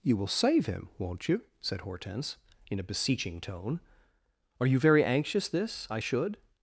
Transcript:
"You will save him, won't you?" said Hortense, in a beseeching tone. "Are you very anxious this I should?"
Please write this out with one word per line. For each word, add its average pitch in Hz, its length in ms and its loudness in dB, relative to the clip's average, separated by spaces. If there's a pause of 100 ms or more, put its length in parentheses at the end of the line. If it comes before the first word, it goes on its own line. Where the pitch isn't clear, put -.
"You 117 140 4
will 98 100 -2
save 269 380 2
him, 92 320 -6
won't 90 320 -4
you?" 190 140 0 (160)
said - 220 -6
Hortense, 98 560 -8 (320)
in 101 100 -4
a 95 40 -6
beseeching 92 560 -2
tone. 101 400 -6 (800)
"Are 147 80 2
you 131 120 4
very 151 240 8
anxious 147 440 0
this - 420 -4
I 110 100 -4
should?" 139 400 -2 (260)